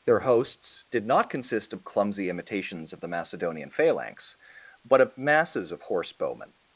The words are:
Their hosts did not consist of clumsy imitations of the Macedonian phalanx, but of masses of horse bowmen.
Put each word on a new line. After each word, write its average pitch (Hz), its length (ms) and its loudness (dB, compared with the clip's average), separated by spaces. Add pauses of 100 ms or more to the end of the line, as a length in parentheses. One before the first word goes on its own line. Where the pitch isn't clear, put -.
Their 113 140 6
hosts - 680 0
did 110 160 -2
not 143 240 2
consist 120 440 -4
of 98 100 -12
clumsy 101 460 0
imitations 87 640 -6
of 85 60 -16
the 87 80 -12
Macedonian 82 640 -4
phalanx, 113 640 -2 (480)
but 131 180 6
of - 160 2
masses 139 540 2
of 85 120 -10
horse - 280 -2
bowmen. 60 420 -6 (220)